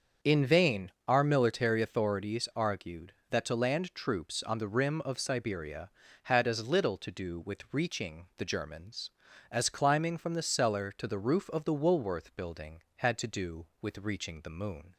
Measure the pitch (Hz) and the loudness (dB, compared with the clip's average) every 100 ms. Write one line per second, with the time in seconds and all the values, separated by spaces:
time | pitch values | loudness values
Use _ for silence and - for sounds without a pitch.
0 | _ _ 143 151 131 165 175 101 90 _ | _ _ 2 4 6 6 6 0 -6 _
1 | - 135 147 143 117 - 117 113 110 120 | 2 4 6 4 4 4 2 2 2 2
2 | 104 101 104 113 - 110 110 98 - 85 | 2 0 -2 -4 -4 0 0 -2 -8 -12
3 | 87 _ _ 120 - 117 123 151 185 - | -14 _ _ -2 0 0 0 0 -4 -6
4 | - 98 - - - 110 107 113 139 156 | -2 -2 -4 -8 -4 -4 0 0 0 -2
5 | 143 131 - 127 117 92 76 73 87 _ | -4 -4 -4 -2 -2 -4 -6 -10 -12 _
6 | - - - 123 120 110 110 180 143 95 | -20 -20 4 4 4 0 2 2 2 -2
7 | - 95 92 85 101 101 - 135 170 - | -8 -6 -6 -6 -6 -10 -4 -4 -2 -4
8 | 95 80 87 - 87 95 76 80 92 - | -8 -10 -18 -10 -4 -4 -6 -12 -12 -12
9 | - _ - - - 117 - - 143 151 | -12 _ -20 -20 -6 -2 -2 2 4 4
10 | 165 170 170 165 - - 120 101 98 - | 2 -2 -4 -4 -2 2 2 2 -4 -6
11 | 113 101 107 180 - 165 160 147 160 175 | -4 -2 2 0 0 -4 0 2 4 4
12 | 101 85 - - 90 80 78 82 _ - | 2 -4 -6 -8 -8 -8 -12 -14 _ 0
13 | 123 117 117 104 90 80 82 _ 104 101 | 0 0 -4 -4 -4 -6 -14 _ -8 -4
14 | 101 98 - 78 80 80 104 82 - | -6 -4 -6 -10 -10 -6 -6 -8 -14